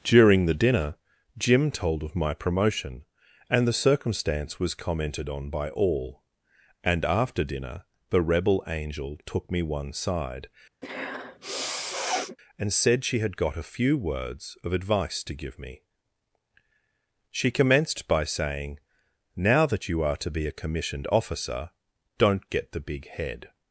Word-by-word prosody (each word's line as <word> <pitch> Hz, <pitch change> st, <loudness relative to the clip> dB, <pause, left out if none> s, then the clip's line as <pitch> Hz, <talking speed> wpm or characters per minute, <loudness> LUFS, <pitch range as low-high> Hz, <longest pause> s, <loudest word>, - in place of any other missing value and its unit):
During 105 Hz, -6 st, +9 dB
the 80 Hz, -2 st, +2 dB
dinner 115 Hz, -, +3 dB, 0.4 s
Jim 130 Hz, +5 st, +5 dB
told 80 Hz, -, -2 dB
of 75 Hz, -, -9 dB
my 75 Hz, -4 st, 0 dB
promotion, 90 Hz, -, -1 dB, 0.4 s
and 120 Hz, -1 st, +4 dB
the 115 Hz, -1 st, +2 dB
circumstance 110 Hz, -, +1 dB
was 90 Hz, -2 st, 0 dB
commented 75 Hz, -3 st, -4 dB
on 70 Hz, 0 st, -7 dB
by 75 Hz, 0 st, -4 dB
all, 65 Hz, -4 st, -1 dB, 0.6 s
and 85 Hz, -2 st, +2 dB
after 125 Hz, +1 st, +1 dB
dinner 65 Hz, -4 st, -8 dB, 0.2 s
the 90 Hz, -, +4 dB
rebel 85 Hz, +4 st, +2 dB
angel 75 Hz, -2 st, -6 dB
took -, -, -5 dB
me 90 Hz, -1 st, 0 dB
one 75 Hz, -3 st, -5 dB
side, 75 Hz, -9 st, -4 dB, 2.1 s
and 105 Hz, -1 st, -2 dB
said 120 Hz, +6 st, +5 dB
she 120 Hz, -2 st, +1 dB
had 110 Hz, -4 st, -3 dB
got -, -, -1 dB
a 85 Hz, -, -7 dB
few 125 Hz, -, +1 dB
words 65 Hz, -, -6 dB
of 85 Hz, -, -5 dB
advice 95 Hz, +3 st, 0 dB
to -, -, -8 dB
give -, -, -11 dB
me. 65 Hz, -, -14 dB, 1.5 s
She 130 Hz, -, +1 dB
commenced 135 Hz, +4 st, +4 dB
by -, -, +2 dB
saying: 70 Hz, -1 st, -3 dB, 0.6 s
"Now 120 Hz, -, +6 dB
that 105 Hz, -10 st, -3 dB
you 80 Hz, -3 st, 0 dB
are 75 Hz, -2 st, 0 dB
to -, -, -4 dB
be 80 Hz, -1 st, -3 dB
a 75 Hz, -, -6 dB
commissioned 80 Hz, -3 st, -4 dB
officer, -, -, -1 dB, 0.5 s
don't 100 Hz, -2 st, +3 dB
get -, -, -3 dB
the -, -, -5 dB
big 70 Hz, -1 st, -9 dB
head. -, -, -8 dB
85 Hz, 145 wpm, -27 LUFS, 75-110 Hz, 2.1 s, During